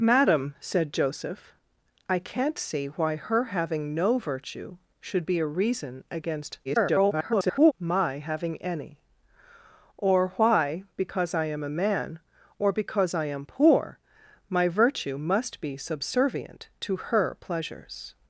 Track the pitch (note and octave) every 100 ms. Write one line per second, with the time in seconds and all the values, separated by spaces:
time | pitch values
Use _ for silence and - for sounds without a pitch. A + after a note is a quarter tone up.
0 | A3+ B3+ C4 D#3 C#3+ - - F#3 D#3 E3
1 | C#3 - C#3 G3 - _ _ _ _ _
2 | - F#3 F3+ - C#4 D#4 - D3 C#3 D3
3 | D#3 D#3 - A3+ B3 F#3+ D#3+ D#3 D3 D3+
4 | G3 B3+ D#3 C3 - - - F3+ _ _
5 | - F#3 D#3+ F3 D3+ D#3+ A3 A#3+ C3+ C3
6 | - E3 E3 D3+ - - C3+ D#3 E3 G3
7 | G3 G3+ - A3 F#3+ - D#4 - E3+ F#3
8 | D#3+ C#3 D3 D#3 E3+ D#3+ F3+ E3 C3 -
9 | _ _ _ _ - - - - _ -
10 | G3 F#3 F#3 - A3+ F#3+ C#3+ E3+ G3 -
11 | F#3 F#3+ F3 E3+ D#3 D3+ C#3+ D3+ G3+ F3+
12 | B2+ D#3+ _ _ _ _ G3+ G3 G#3 G#3
13 | F3+ E3+ D3+ C#3+ C#3+ - D#4 F#3 - -
14 | _ _ - - _ F3+ F3+ F3 A#3+ -
15 | C#3+ C#3 D3+ G3+ - - D3 C3+ - D3+
16 | - B3+ C4+ D#3+ A2 - - _ - F#3
17 | - A3+ D3 - - E3+ D#3+ - - -
18 | - _